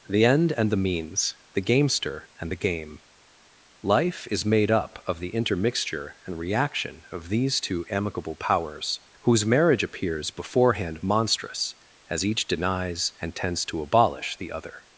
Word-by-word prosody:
The 105 Hz, +3 st, +5 dB
end 150 Hz, +7 st, +5 dB
and 110 Hz, -7 st, +1 dB
the 105 Hz, -, +2 dB
means, 90 Hz, -1 st, 0 dB, 0.2 s
the -, -, 0 dB
gamester 130 Hz, +7 st, +2 dB
and -, -, -7 dB
the -, -, -4 dB
game, 80 Hz, -3 st, -4 dB, 0.8 s
life 155 Hz, -, +1 dB
is 105 Hz, 0 st, -1 dB
made 105 Hz, 0 st, +4 dB
up 110 Hz, -2 st, 0 dB
of 90 Hz, -3 st, -3 dB
the 90 Hz, 0 st, -6 dB
intermixture 115 Hz, +1 st, -1 dB
and 90 Hz, -3 st, -8 dB
reaction 105 Hz, -, -2 dB
of 85 Hz, +1 st, -10 dB
these 130 Hz, +6 st, +1 dB
two 85 Hz, -3 st, -3 dB
amicable 100 Hz, -6 st, -4 dB
powers, -, -, -1 dB, 0.2 s
whose 115 Hz, -3 st, +4 dB
marriage 135 Hz, +10 st, +5 dB
appears 80 Hz, -5 st, -4 dB
beforehand 115 Hz, -11 st, +1 dB
monstrous, 105 Hz, +2 st, 0 dB, 0.3 s
as -, -, -1 dB
each 110 Hz, +3 st, +1 dB
denies 90 Hz, 0 st, -1 dB
and 80 Hz, 0 st, -6 dB
tends 90 Hz, -2 st, -1 dB
to 80 Hz, -, -5 dB
abolish 75 Hz, -, +3 dB
the -, -, -9 dB
other. -, -, -10 dB
100 Hz, 150 wpm, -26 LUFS, 85-115 Hz, 0.8 s, The